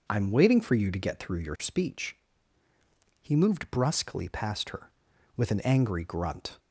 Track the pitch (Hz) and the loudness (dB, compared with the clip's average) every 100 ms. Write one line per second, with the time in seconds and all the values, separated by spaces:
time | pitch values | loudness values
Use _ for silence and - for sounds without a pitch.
0 | _ 107 98 117 208 240 - 117 101 92 | _ -2 2 6 6 6 4 2 2 -2
1 | 92 - - 87 76 76 - - 180 - | -4 -6 -6 -6 -4 -8 -4 -2 -4 -6
2 | - - _ _ _ _ _ _ _ _ | -12 -12 _ _ _ _ _ _ _ _
3 | _ _ - 147 196 180 - 123 131 - | _ _ 0 2 4 2 -2 0 0 0
4 | - - 92 - 107 104 - - - _ | -6 -8 -8 -6 -6 -6 -8 -12 -16 _
5 | _ _ _ - 120 101 123 135 113 87 | _ _ _ -4 -2 0 2 2 2 -2
6 | 85 85 85 69 - - _ | -4 -4 -4 -6 -14 -18 _